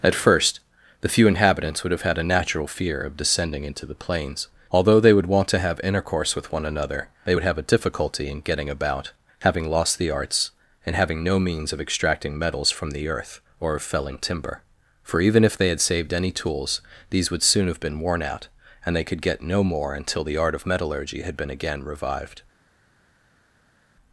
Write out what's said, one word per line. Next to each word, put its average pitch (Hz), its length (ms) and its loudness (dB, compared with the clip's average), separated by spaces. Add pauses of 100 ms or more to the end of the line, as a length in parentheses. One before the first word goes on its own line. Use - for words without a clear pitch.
At 90 120 4
first, - 440 4 (420)
the - 80 -2
few 113 180 6
inhabitants 92 560 2
would 87 80 -2
have 85 100 -2
had 82 160 0
a 82 60 -2
natural 85 440 0
fear 78 360 -4
of 73 160 -8
descending 76 480 -2
into 71 200 -10
the 73 100 -12
plains; 76 520 -6 (240)
although 107 300 6
they 110 120 10
would 95 140 6
want 95 220 2
to 98 100 2
have 87 240 -2
intercourse 95 540 -2
with - 160 -8
one 78 120 -4
another, 73 440 -4 (160)
they 90 100 2
would 90 120 2
have 87 140 2
a - 140 0
difficulty 78 560 0
in 73 140 -8
getting 73 260 -2
about, 69 440 -4 (280)
having 82 300 0
lost 82 280 2
the 85 120 0
arts, - 400 -2 (340)
and 85 100 -4
having 82 300 0
no 95 160 2
means 80 320 -2
of 76 80 -8
extracting 76 580 -2
metals 76 320 0
from 80 200 -6
the 71 180 -4
earth, - 320 -6 (180)
or 78 180 -2
of 71 60 -6
felling 69 360 -4
timber; - 440 -6 (400)
for 82 200 0
even 110 240 6
if 104 100 0
they 92 140 2
had 85 100 -2
saved 85 320 0
any 87 200 0
tools, 71 500 -4 (260)
these 90 220 0
would 85 120 -2
soon 101 240 4
have 85 140 -2
been 78 200 -6
worn 85 220 0
out, - 260 -6 (360)
and 85 100 -2
they 82 100 0
could - 180 -4
get - 180 0
no 92 240 0
more 73 300 -2
until 76 300 -4
the 76 120 -2
art 78 180 2
of - 120 -8
metallurgy 76 560 -2
had 71 160 -8
been 71 120 -6
again 69 320 -6
revived. 69 600 -8 (1700)